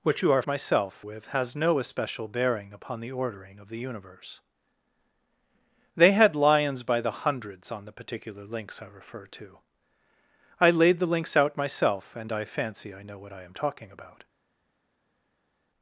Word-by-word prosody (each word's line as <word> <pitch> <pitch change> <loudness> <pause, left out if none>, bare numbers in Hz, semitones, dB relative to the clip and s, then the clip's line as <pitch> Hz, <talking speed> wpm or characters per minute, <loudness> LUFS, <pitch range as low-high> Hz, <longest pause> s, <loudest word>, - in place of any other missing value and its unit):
What 155 - 0
you - - +5
are 135 - +4
myself 135 -9 -1
with 105 +1 -14
has 130 0 -3
no 160 -2 +2
especial 110 -2 -5
bearing 115 -3 -2
upon 115 +3 -10
the 120 +3 -9
ordering 100 -7 -7
of 100 0 -21
the 115 0 -10
Universe. 105 -8 -11 1.6
They 175 +4 +9
had 205 -6 +6
lions 145 -3 +3
by 120 0 +1
the 115 - -2
hundreds 105 - -5
on 105 -2 -10
the 105 - -16
particular 105 -3 -11
links 110 -2 -8
I - - -12
refer - - -17
to. - - -16 1.0
I 170 -1 +9
laid 170 +1 +5
the 175 -2 0
links 165 -1 0
out 145 0 +4
myself 135 -8 -1
and 115 -1 -10
I 110 -1 -3
fancy 110 -2 -7
I 100 - -16
know 100 -1 -15
what 100 0 -17
I 95 -1 -14
am 90 0 -20
talking 140 -5 -6
about. 100 - -20
115 Hz, 165 wpm, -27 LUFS, 105-145 Hz, 1.6 s, They